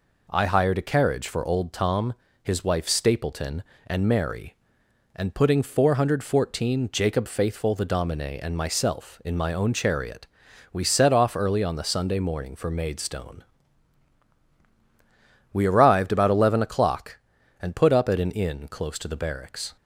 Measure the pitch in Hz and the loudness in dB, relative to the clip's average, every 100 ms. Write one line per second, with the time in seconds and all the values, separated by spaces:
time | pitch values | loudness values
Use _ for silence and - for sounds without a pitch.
0 | _ _ - 85 98 95 92 92 - 147 | _ _ -4 -2 2 2 2 0 0 2
1 | 117 64 - 82 - 90 85 - 92 95 | 2 0 -6 -6 0 0 -2 -2 0 0
2 | 117 - _ _ - 87 95 85 - - | -2 -8 _ _ -4 -2 0 0 0 2
3 | 113 120 76 - 71 82 - _ - 92 | 2 2 -4 -6 -6 -6 -10 _ -6 0
4 | 101 117 73 - - _ _ _ _ _ | 2 2 0 -6 -12 _ _ _ _ _
5 | _ - 92 - 139 143 131 - 143 135 | _ -8 -8 0 2 2 0 2 2 2
6 | 139 147 - 139 123 - 120 131 120 - | 0 -2 0 0 0 -4 -2 -2 -2 0
7 | 104 123 104 - 107 - 110 104 92 90 | 0 0 -4 -2 -2 0 -2 0 0 0
8 | 85 76 69 69 82 82 80 - 113 - | 0 -4 -6 -6 -6 -4 -2 0 -2 -2
9 | - - 87 87 82 85 104 120 110 76 | -12 -12 -6 -2 -2 0 0 0 0 0
10 | 60 - - _ - - - 92 87 - | -4 -12 -20 _ -20 -20 -10 -4 -2 4
11 | 139 123 120 - 98 101 95 80 - 92 | 4 6 4 2 0 2 0 -2 -4 -2
12 | 92 95 92 78 65 65 85 82 80 69 | 0 0 -2 -4 -6 -8 -4 -4 -4 -6
13 | - 67 64 55 - _ _ _ _ _ | -8 -10 -12 -18 -20 _ _ _ _ _
14 | _ _ _ _ _ _ _ _ _ _ | _ _ _ _ _ _ _ _ _ _
15 | _ _ _ _ _ 98 98 98 135 95 | _ _ _ _ _ 0 2 6 8 6
16 | 95 101 101 101 110 113 113 - 104 65 | 2 2 4 6 4 2 -2 0 0 0
17 | - - _ _ _ _ 90 - 160 127 | -10 -20 _ _ _ _ -10 2 4 4
18 | 120 90 90 107 90 71 73 - 78 - | 2 0 0 -2 -4 -4 -12 -8 -8 -6
19 | - 76 80 65 64 - - _ | -10 -6 -6 -6 -12 -12 -12 _